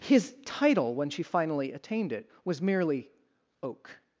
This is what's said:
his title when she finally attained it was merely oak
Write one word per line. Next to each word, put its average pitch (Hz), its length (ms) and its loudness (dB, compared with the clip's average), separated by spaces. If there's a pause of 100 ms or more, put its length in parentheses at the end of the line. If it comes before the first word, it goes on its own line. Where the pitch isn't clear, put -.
his - 340 4 (100)
title 185 500 2
when 143 160 -2
she 180 100 -6
finally 156 500 -2
attained 196 400 -4
it 110 160 -6 (160)
was 170 160 -4
merely 170 520 0 (500)
oak - 400 -12 (200)